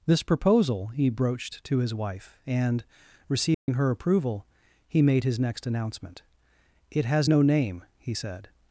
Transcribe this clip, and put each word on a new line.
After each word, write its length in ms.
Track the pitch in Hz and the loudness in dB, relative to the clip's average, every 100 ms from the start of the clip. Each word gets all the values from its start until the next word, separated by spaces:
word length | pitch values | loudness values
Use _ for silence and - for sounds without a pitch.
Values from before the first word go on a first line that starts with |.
| - | 2
This 160 | 165 | 0
proposal 680 | - 165 190 233 151 101 101 | 2 0 4 4 2 -2 -6
he 140 | 127 135 | 0 -2
broached 540 | 110 123 123 - - | 0 -2 -2 -10 -16
to 120 | - 131 | -4 -2
his 160 | 123 | -2
wife, 460 | 110 104 95 - _ - | -4 -6 -8 -16 _ -4
and, 360 | 123 123 120 - _ _ _ _ | -2 0 -2 -6 _ _ _ _
receiving 480 | 139 - 160 - | -2 0 -2 -2
her 160 | 127 139 | -2 -2
approval, 560 | 120 170 190 131 104 - _ _ _ _ | -2 0 0 0 -6 -12 _ _ _ _
he 140 | 156 | 2
made 220 | 143 131 | 4 4
his 160 | 131 117 | 0 -2
next 280 | 123 - 123 | -4 -4 -6
announcement. 560 | 117 110 - 85 87 _ _ _ _ _ _ _ | -4 -4 -8 -16 -18 _ _ _ _ _ _ _
"It 160 | 151 | -4
has 240 | 117 151 147 | 0 0 4
no 160 | 151 | 4
name," 400 | 143 151 113 87 - _ | 6 4 0 -4 -14 _
he 160 | - | -8
said. 360 | 110 107 92 101 _ _ | -6 -8 -10 -16 _ _